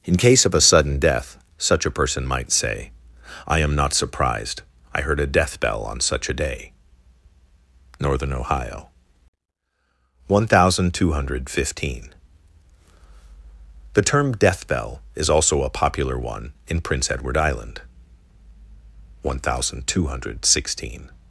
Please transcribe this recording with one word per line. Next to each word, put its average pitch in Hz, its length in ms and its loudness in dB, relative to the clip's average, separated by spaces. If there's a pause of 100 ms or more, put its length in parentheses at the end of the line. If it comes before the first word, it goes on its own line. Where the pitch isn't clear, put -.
In 90 120 2
case 123 320 6
of 92 80 0
a 78 60 6
sudden 73 360 6
death, 69 400 0 (220)
such - 260 0
a 78 80 0
person 67 320 -2
might 64 260 -4
say: - 400 -4 (560)
"I 80 120 2
am 73 160 2
not 71 180 0
surprised; 62 680 -2 (320)
I 73 60 0
heard 73 180 -2
a 73 80 0
death 69 320 0
bell 55 240 -2
on 53 160 -8
such - 280 -2
a - 60 -4
day." - 380 -6 (1300)
Northern 69 340 -2
Ohio. 60 560 -6 (1400)
One 104 220 4
thousand 90 480 4
two 90 160 2
hundred 67 400 -4
fifteen. 67 580 -6 (1800)
The 104 80 4
term 143 300 2
"death 101 360 2
bell" 58 340 -6 (140)
is - 140 -2
also 78 320 4
a 67 140 -4
popular 67 420 -2
one 58 360 -8 (140)
in 85 140 -2
Prince - 300 -2
Edward 65 260 -4
Island. 64 440 -2 (1400)
One 67 180 -4
thousand 64 460 -4
two 85 220 0
hundred 64 380 -8
sixteen. - 680 -2 (200)